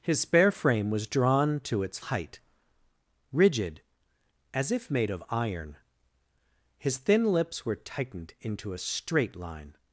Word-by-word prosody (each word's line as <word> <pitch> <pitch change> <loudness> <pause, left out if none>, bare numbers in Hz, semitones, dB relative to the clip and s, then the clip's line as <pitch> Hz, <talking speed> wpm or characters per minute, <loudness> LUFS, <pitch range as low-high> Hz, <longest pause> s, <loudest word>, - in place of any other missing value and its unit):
His 160 -4 +1
spare 180 +4 +6
frame 115 - +1
was 105 0 -2
drawn 140 +5 +3
to 115 -7 -2
its 95 - -7
height, - - -6 0.9
rigid 120 - +3 0.7
as 135 +1 -1
if 245 -1 -2
made 120 -8 0
of 90 -4 -7
iron. 95 -11 -4 1.0
His 135 -2 -1
thin 205 - +4
lips 165 -1 -1
were 110 -3 -1
tightened 100 - -9
into 105 -2 -7
a 90 - -8
straight - - -1
line. 80 -4 -12
120 Hz, 140 wpm, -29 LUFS, 95-150 Hz, 1.0 s, spare